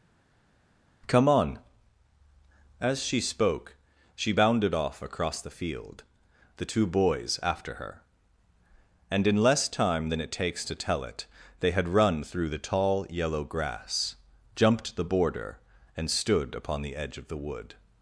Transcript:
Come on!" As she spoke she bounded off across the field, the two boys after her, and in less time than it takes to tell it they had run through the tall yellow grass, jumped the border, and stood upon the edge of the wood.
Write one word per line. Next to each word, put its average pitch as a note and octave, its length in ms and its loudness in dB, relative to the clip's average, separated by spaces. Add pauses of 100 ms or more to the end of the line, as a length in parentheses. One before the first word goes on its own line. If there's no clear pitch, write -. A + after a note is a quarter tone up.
(1080)
Come C3 220 6
on!" E2+ 300 2 (1200)
As C3 220 0
she B2 180 0
spoke - 560 0 (380)
she - 180 -2
bounded G#2+ 420 4
off D#2 300 -2
across - 380 -4
the - 100 -14
field, B1+ 540 -8 (540)
the F2+ 60 -4
two A2 220 2
boys E2 560 2
after D#2 320 -4
her, - 280 -12 (1080)
and G2 160 2
in G#2 160 4
less C#3 260 4
time E2 420 0
than D#2+ 100 0
it D2+ 100 -8
takes - 360 -4
to - 100 -8
tell D2+ 260 -4
it - 240 -14 (320)
they F2 140 2
had F2 160 0
run F2+ 340 4
through E2 280 -4
the D2+ 80 -4
tall G2 520 0
yellow D#2+ 320 -2
grass, D2 720 -6 (400)
jumped A2 400 2
the F2 100 -4
border, D2 540 0 (380)
and D#2+ 120 -4
stood D2+ 460 0
upon C#2+ 280 -4
the C#2 120 -8
edge C#2+ 240 -8
of C#2 80 -16
the D#2 120 -8
wood. C2+ 360 -10 (260)